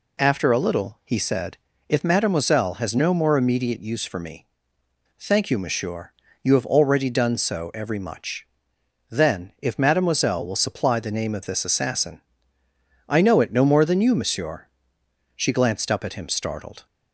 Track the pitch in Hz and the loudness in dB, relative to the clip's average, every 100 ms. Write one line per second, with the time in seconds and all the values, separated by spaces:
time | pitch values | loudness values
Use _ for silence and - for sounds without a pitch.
0 | _ - 139 139 143 120 190 151 98 - | _ 0 2 2 2 2 2 -2 -4 -12
1 | _ 113 - 95 87 - _ _ _ 147 | _ -4 -2 -4 -4 -12 _ _ _ -2
2 | 170 180 - 170 - 147 95 - 117 117 | 2 2 2 0 2 2 0 -4 -2 0
3 | 165 180 156 147 123 123 123 117 107 113 | 0 2 2 2 2 0 -2 -4 -6 -8
4 | - 92 82 76 _ _ _ _ _ _ | -6 -8 -10 -12 _ _ _ _ _ _
5 | _ _ - 208 202 113 87 - 90 85 | _ _ 0 0 2 -2 -2 -6 -6 -8
6 | 85 _ _ _ 131 135 131 139 139 139 | -14 _ _ _ 4 4 6 4 4 2
7 | 135 123 120 117 - 87 85 110 107 107 | 2 2 2 0 -2 -4 -6 -8 -6 -6
8 | 90 - - - _ _ _ _ _ _ | -6 -10 -10 -12 _ _ _ _ _ _
9 | _ 113 151 95 92 _ 131 - 139 170 | _ 2 2 2 -8 _ -6 0 2 2
10 | 180 156 123 87 87 95 - - 139 117 | 0 0 0 -2 -4 -4 -4 -2 0 0
11 | 107 110 110 104 - 92 - - 131 120 | -2 -4 -2 -4 -6 -6 -4 -4 -4 -4
12 | 85 80 _ _ _ _ _ _ _ _ | -8 -10 _ _ _ _ _ _ _ _
13 | - 151 208 202 113 117 139 147 156 180 | 0 2 4 4 4 2 4 4 4 2
14 | 233 196 104 - 80 80 _ _ _ _ | 2 2 -2 -4 -6 -10 _ _ _ _
15 | _ _ _ - - 127 123 107 - 101 | _ _ _ -6 -2 2 2 0 -2 -2
16 | 95 - 76 - 87 76 - - _ _ | -4 -10 -8 -6 -6 -8 -12 -20 _ _
17 | _ | _